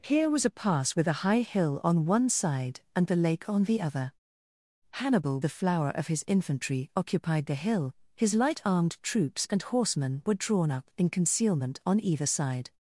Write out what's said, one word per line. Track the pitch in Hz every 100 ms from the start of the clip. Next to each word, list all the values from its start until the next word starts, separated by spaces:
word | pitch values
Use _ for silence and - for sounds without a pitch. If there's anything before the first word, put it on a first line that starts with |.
Here | - 302 311
was | 294
a | 240
pass | - 214 151 135
with | - 160
a | 151
high | 190 226
hill | 233 202 160 139
on | 170 170 156
one | 220 254
side | - 175 135 127 - _
and | -
the | 180
lake | 175 170 165 -
on | 202
the | 196 226
other. | 165 143 131 _ _ _ _ _ _ _ _
Hannibal, | - 269 226 143 135
the | 147
flower | - 185 175 143
of | 156 160
his | 156 -
infantry, | 196 - 135 - 135 131 -
occupied | 175 196 165 156 143
the | 139
hill. | 185 220 135 - - -
His | 220 214
light | 269 320
armed | 208 180 170 -
troops | - 233 143 - -
and | 202
horsemen | - 247 220 147 131 135 -
were | 208
drawn | - 208 160
up | 131 - -
in | 175
concealment | 185 170 - 226 160 127 131 -
on | 208
either | 202 151 143
side. | - 139 127 123 _ _